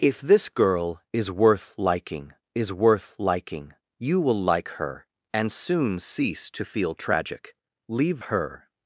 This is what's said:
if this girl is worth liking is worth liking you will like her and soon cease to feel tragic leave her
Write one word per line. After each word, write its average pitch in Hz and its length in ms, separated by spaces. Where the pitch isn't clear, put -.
if 143 180
this 190 300
girl 87 500
is 110 160
worth 101 480
liking 87 560
is 110 160
worth 104 480
liking 90 560
you 165 220
will 123 180
like 87 380
her 69 300
and 110 180
soon 131 480
cease - 520
to - 160
feel 87 260
tragic - 640
leave 135 320
her 80 460